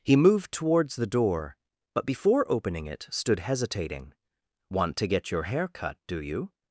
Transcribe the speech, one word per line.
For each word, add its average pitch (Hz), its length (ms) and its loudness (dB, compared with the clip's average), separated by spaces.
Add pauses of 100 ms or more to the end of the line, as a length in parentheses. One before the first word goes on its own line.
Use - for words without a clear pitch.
He 139 140 6
moved 185 360 6
towards 160 440 0
the 113 160 -2
door, 87 440 0 (380)
but - 120 -2
before 208 440 2
opening 87 380 -2
it 73 240 -12
stood 101 300 0
hesitating. 87 720 -6 (560)
'Want 90 280 0
to 107 100 -2
get 90 240 -2
your 82 120 -2
hair 135 240 -4
cut, 73 380 -8
do 85 160 -6
you? 82 300 -6 (200)